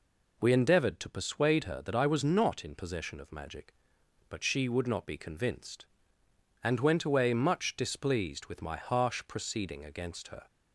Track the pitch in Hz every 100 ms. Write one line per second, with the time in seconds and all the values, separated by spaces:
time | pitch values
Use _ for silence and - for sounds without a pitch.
0 | _ _ _ _ 117 127 123 175 120 82
1 | - - - - 147 156 87 67 78 113
2 | 143 156 139 190 226 - 78 71 87 87
3 | - 73 69 76 71 76 - _ _ _
4 | _ _ _ - - 139 127 120 123 101
5 | - 76 - 78 123 80 - - - _
6 | _ _ _ _ _ _ 113 120 143 165
7 | 156 139 123 117 147 180 - - 127 -
8 | 139 127 85 69 - - 82 80 - 123
9 | 123 - - 110 - 113 95 71 76 76
10 | 87 82 - - - _ _